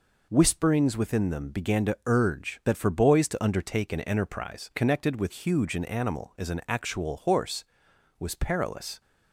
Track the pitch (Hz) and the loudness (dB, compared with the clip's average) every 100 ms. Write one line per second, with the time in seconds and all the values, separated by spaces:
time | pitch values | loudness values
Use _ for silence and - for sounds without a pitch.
0 | _ _ _ 117 165 - 160 151 143 110 | _ _ _ 4 4 4 2 4 4 2
1 | 107 113 95 76 71 95 85 107 104 - | 0 2 0 -2 -4 -4 0 2 2 -2
2 | - 120 110 71 - - - 107 107 82 | 0 2 2 0 -10 -4 -2 0 0 4
3 | 123 151 151 - 107 92 - 110 104 82 | 6 6 2 0 0 0 -2 -4 -2 -4
4 | - 104 98 - - - - - 123 143 | -2 -2 -2 -6 -10 -12 -12 -2 0 2
5 | 156 120 95 - 170 175 98 87 85 113 | -2 -2 -4 -4 -2 0 0 -2 -4 -4
6 | 123 76 - - 85 85 - 117 - - | -4 -4 -10 -8 -4 -4 -4 -4 -4 -6
7 | 78 71 - 185 - - - _ _ _ | -4 -4 0 0 -2 -10 -12 _ _ _
8 | _ _ 90 - - 175 71 - - - | _ _ -8 -4 -2 -2 -4 -6 -12 -14
9 | _ _ _ | _ _ _